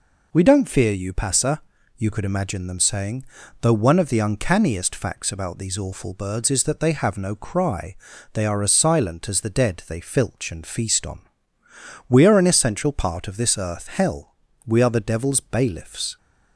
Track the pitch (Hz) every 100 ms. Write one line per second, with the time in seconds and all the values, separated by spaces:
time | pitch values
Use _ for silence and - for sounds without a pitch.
0 | _ _ _ 156 180 285 208 - 113 101
1 | 92 90 98 - 127 151 _ _ _ _
2 | 107 - 98 98 95 98 90 90 - 101
3 | 98 127 - - - - 117 110 117 175
4 | 175 113 107 104 - 190 190 95 - -
5 | 95 - - 95 92 - 95 98 95 95
6 | 95 90 101 110 117 135 - 147 160 151
7 | 107 98 95 104 - 180 180 98 85 -
8 | - - - - 107 104 101 - 156 165
9 | 95 85 - 98 107 92 120 85 - 82
10 | - - 120 _ - 82 80 - 113 -
11 | 78 - _ _ _ _ _ - - -
12 | _ 123 180 208 180 - 123 101 147 -
13 | 92 85 - 95 120 - 92 85 - -
14 | 185 71 - _ _ _ - 113 123 113
15 | 107 110 139 139 - 113 131 78 - -
16 | - - _ _ _